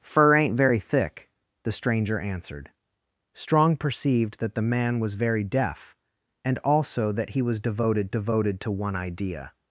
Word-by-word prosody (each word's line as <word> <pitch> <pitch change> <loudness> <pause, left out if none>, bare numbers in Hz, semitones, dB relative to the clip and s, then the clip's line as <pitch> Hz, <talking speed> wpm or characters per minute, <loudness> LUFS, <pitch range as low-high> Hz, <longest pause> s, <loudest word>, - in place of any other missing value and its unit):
"Fur 150 -1 +6
ain't 150 -6 +3
very 130 -4 +5
thick," - - -2 0.3
the 115 - -3
stranger 110 -1 -1
answered. 90 -8 -8 0.6
Strong 155 0 +3
perceived 125 -5 0
that 110 -2 -4
the 115 - -1
man 120 +1 0
was 110 -2 -2
very 115 0 0
deaf 130 +7 -3 0.5
and 130 0 0
also 140 -7 +1
that 105 - -4
he 135 -2 -1
was 120 -2 -1
devoted 110 -3 -1
devoted 105 -2 -1
to 110 - -4
one 100 0 -3
idea. 90 -5 -6
115 Hz, 155 wpm, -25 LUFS, 100-125 Hz, 0.6 s, Fur